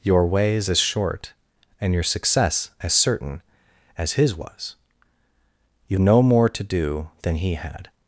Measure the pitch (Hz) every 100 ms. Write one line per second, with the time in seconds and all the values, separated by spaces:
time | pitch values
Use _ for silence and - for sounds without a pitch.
0 | 101 90 87 95 107 110 95 85 - 107
1 | 95 - - _ _ _ _ _ 98 90
2 | 85 - - - 95 - - _ 80 -
3 | - 120 71 69 _ _ _ _ _ -
4 | - - 113 85 - - - - _ _
5 | _ _ _ _ _ _ _ _ _ 95
6 | 95 113 127 120 117 - 104 90 73 76
7 | 78 _ 85 82 92 82 78 - - _